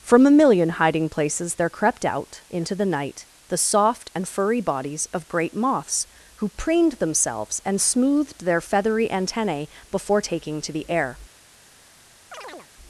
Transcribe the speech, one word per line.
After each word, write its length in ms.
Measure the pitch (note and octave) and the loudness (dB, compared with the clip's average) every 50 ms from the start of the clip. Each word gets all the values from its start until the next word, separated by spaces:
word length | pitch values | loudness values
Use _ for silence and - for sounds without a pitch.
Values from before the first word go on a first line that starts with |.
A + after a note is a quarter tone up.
From 240 | - - A#3+ A#3+ C4 | 4 6 8 8 10
a 60 | C#4+ | 10
million 380 | C#4+ D4 D#4 C#4 A3 F3+ E3+ D#3+ | 8 8 8 8 6 6 4 0
hiding 400 | E3+ - E3 D#3+ D#3 D#3+ D#3+ D#3 | 2 2 2 2 2 0 -2 -2
places 460 | - - D3 D3+ - - F3 F3 - | -2 -2 -2 -2 -2 -4 -6 -6 -2
there 140 | - E3+ E3 | -2 -2 -4
crept 340 | - - G#3 A3 B3 - - | -2 0 0 0 0 0 -4
out 380 | D3 - C#3 - - - - - - | -4 -4 -4 -8 -10 -18 -20 -16 -8
into 260 | - F3 E3+ - G3+ | -6 -6 -4 -4 -4
the 120 | F3+ G3+ | -2 -2
night 400 | G3 E3 C#3+ C#3+ C3 - - - - - - - - | -2 -2 -2 -4 -6 -10 -14 -20 -20 -20 -20 -8 -6
the 80 | - | -2
soft 520 | - - - - G#3 G#3 A3 A#3+ - - - _ | -2 0 2 2 4 4 2 0 -2 -10 -10 _
and 120 | - F#3+ | -8 -8
furry 320 | - - - G3 G#3 A#3 B3 | -6 -4 -2 -2 0 0 0
bodies 480 | F#3 E3+ C#3+ C3 C3+ C#3+ D3 D#3+ - - - | -2 -2 -4 -4 -4 -6 -6 -6 -6 -6 -6
of 140 | F3+ D#3 | -8 -8
great 280 | - - F3 E3 - - | -4 -4 -4 -4 -2 -4
moths 520 | G3+ A#3 C4+ B3 D#3 C3 - - - - - - - - - - | -4 -2 -2 -2 -4 -4 -6 -6 -6 -6 -8 -12 -20 -20 -20 -8
who 120 | - G#3+ G3+ - | -6 -6 -6 -6
preened 360 | - - D#4+ E4 E4+ E4+ D#4+ B3 | -6 -2 0 2 2 2 2 0
themselves 680 | - F#3 D#3+ D3+ - - C#3 A#2 G#2+ G#2+ - - - - | -2 -4 -2 0 -2 -2 -2 -4 -6 -8 -8 -8 -6 -4
and 160 | G3 G3 G3 | -4 -2 0
smoothed 640 | - - - B3 B3+ C#4 C#4+ D4 D4 - - - E3+ | 0 0 0 2 2 2 2 0 0 -2 -8 -6 -2
their 180 | F3+ E3+ E3+ | -2 -2 -2
feathery 480 | - - - G3+ G3+ A3 A3 A3 A3+ - | -2 0 -2 0 0 0 0 0 -2 -2
antennae 580 | - F#3+ F#3 F#3 - A#3 A3 G3+ D#3 C#3+ D3+ - - - - - | -2 -4 -4 -4 -4 -4 -4 -2 -4 -4 -8 -10 -14 -20 -14 -6
before 320 | - F#3+ - - G3+ G#3 | -6 -6 -2 0 0 0
taking 420 | G3+ - F3 D#3+ - D#3 D3+ D3+ | 0 -2 -6 -6 -6 -8 -8 -8
to 100 | D3 - | -8 -6
the 180 | D3+ D#3 - - | -8 -8 -6 -2
air. 300 | E3+ E3 C#3+ B2+ B2 - - - - - - - - - - - - - - - - - - - - _ - _ - D#5 - F#4+ F#4 D#4 F3+ - - - - | -2 -2 -2 -4 -6 -12 -18 -20 -20 -20 -20 -20 -20 -20 -20 -20 -20 -20 -20 -20 -20 -20 -20 -20 -20 _ -20 _ -20 -18 -16 -16 -16 -18 -20 -20 -20 -20 -20